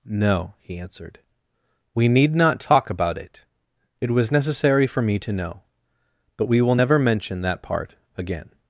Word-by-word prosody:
"No," 100 -3 -1
he 90 -1 -13
answered, 90 +1 -15 0.7
"we 115 0 +2
need 135 +5 +4
not 165 -1 +3
talk - - +3
about - - -3
it. - - -19 0.6
It 125 - -4
was 120 -1 +1
necessary 145 -2 +2
for 130 0 -3
me 105 -2 -1
to 105 - -7
know; 90 -4 -7 0.8
but - - -2
we 120 0 +3
will 125 0 +3
never 125 +5 +4
mention 110 -8 -1
that 90 -1 -4
part, - - -7 0.2
again. 90 -3 -8
115 Hz, 165 wpm, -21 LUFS, 95-135 Hz, 0.8 s, need